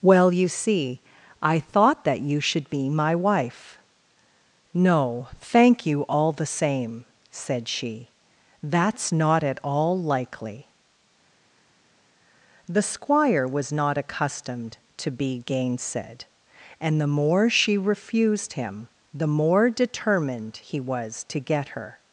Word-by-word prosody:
"Well, 185 -1 +8
you 180 +1 +3
see, 160 - -1 0.4
I 155 +1 +3
thought 220 - +3
that - - 0
you 145 +1 -1
should 145 0 -1
be 140 -3 -3
my 155 +2 +1
wife!" 175 - -1 0.9
"No, 150 -9 +2
thank 240 -3 +5
you 145 -2 0
all 155 +2 +1
the 160 +1 -5
same," 125 -6 -3 0.3
said 120 -4 -6
she, 120 -1 -5 0.6
"that's 175 +7 0
not 160 -1 +3
at 135 -2 -2
all 155 +6 0
likely." 125 - -5 2.0
The 205 +4 +1
squire 280 - +2
was 140 +1 -4
not 145 -1 0
accustomed 130 -5 -5 0.2
to - - -4
be 130 -2 -5
gainsaid, 125 -2 -4 0.5
and 155 -1 0
the 145 0 0
more 165 +10 +3
she 215 -2 +4
refused 210 +1 0
him 110 -2 -8 0.3
the 155 +2 -2
more 160 +10 +4
determined 185 - -2
he 150 - -8
was 120 -3 -6
to 150 - -6
get 145 +1 -3
her. - - -12
150 Hz, 125 wpm, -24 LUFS, 130-185 Hz, 2.0 s, Well